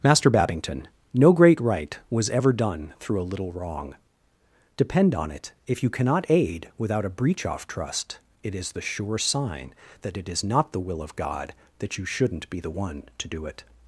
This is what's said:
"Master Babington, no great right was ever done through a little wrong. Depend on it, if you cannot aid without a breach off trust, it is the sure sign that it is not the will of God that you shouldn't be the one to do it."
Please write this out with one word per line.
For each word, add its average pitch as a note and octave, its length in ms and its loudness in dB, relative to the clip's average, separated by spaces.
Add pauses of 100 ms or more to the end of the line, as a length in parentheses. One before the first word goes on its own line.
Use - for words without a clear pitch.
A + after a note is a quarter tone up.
"Master D3 280 6
Babington, E2 560 0 (260)
no C3+ 180 8
great E3+ 280 8
right G2 400 -2 (100)
was A2+ 220 0
ever B2+ 200 4
done F#2 480 -2
through G2+ 220 -2
a - 20 -4
little F#2 300 -6
wrong. D#2 420 -8 (800)
Depend F3+ 380 2
on D#2 160 -2
it, - 220 -12 (160)
if - 160 -2
you B2 80 0
cannot C3+ 380 0
aid A2 480 2
without G#2+ 280 -2
a G2 40 -4
breach B2 360 -2
off D2 220 -6
trust, - 500 -8 (240)
it G2+ 140 -6
is F2+ 160 -8
the - 100 -10
sure G#2+ 380 -6
sign F2 560 -4 (260)
that G2 160 -8
it F2+ 100 -8
is F2+ 160 -4
not A#2+ 280 2
the G2 80 -4
will F2 240 -6
of D2 120 -12
God D2 380 -6 (260)
that - 200 -6
you F#2+ 60 -6
shouldn't F#2 440 -2
be F2+ 100 -6
the E2 120 -8
one D#2+ 400 -8 (100)
to - 80 -10
do D#2 180 -8
it." - 200 -14 (220)